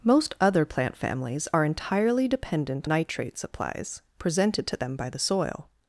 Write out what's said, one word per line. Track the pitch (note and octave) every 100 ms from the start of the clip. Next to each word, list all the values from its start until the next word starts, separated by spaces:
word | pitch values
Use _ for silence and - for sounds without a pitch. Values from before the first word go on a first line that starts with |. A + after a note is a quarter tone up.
Most | A3+ C#4+ D4+ -
other | G3 F#3
plant | D3+ - B2+ -
families | - C3 B2+ C#3 -
are | E3
entirely | D3+ D#3 - G3 A3 B3 C4
dependent | C4 - D#3+ C#3+ C3+ D3+
nitrate | D#3 D#3+ - B2 -
supplies | - - C#2+ - - - _ _
presented | F3+ E3 G#3 - -
to | -
them | B2+ C3+
by | B2+
the | C#3
soil. | - F#3+ D#3 - - _